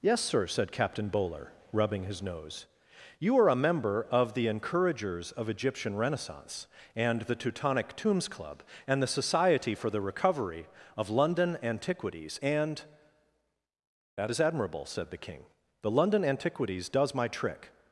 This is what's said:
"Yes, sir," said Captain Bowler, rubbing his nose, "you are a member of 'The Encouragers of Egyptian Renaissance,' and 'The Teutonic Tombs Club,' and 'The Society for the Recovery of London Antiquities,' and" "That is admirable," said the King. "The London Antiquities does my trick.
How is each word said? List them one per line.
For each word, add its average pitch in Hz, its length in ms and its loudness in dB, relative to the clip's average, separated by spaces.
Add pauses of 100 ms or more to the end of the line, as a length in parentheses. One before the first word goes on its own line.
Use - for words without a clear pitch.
"Yes, 220 180 2
sir," 104 280 2
said 101 240 -2
Captain 107 380 0
Bowler, 85 440 -2 (180)
rubbing 104 340 0
his 95 180 -8
nose, 82 420 -8 (540)
"you 233 180 4
are 214 120 8
a 131 60 6
member 123 540 2
of 123 240 4
'The 117 140 2
Encouragers 110 880 0
of 113 140 -4
Egyptian 113 480 -2
Renaissance,' 107 720 -4 (300)
and 117 260 2
'The 117 140 -2
Teutonic 127 600 0
Tombs 202 320 2
Club,' - 360 -12 (240)
and 135 160 2
'The 127 40 2
Society 151 680 2
for 110 160 -2
the 104 100 0
Recovery 98 680 0 (300)
of 107 140 -2
London 165 500 2
Antiquities,' 110 800 -4
and" 151 420 0 (1300)
"That 107 140 -4
is 117 100 -4
admirable," 104 460 0
said - 240 -6
the 85 80 -10
King. 65 280 -14 (360)
"The 110 80 -2
London 185 340 2
Antiquities 131 640 -2
does 139 240 0
my 123 140 -2
trick. - 460 -6 (200)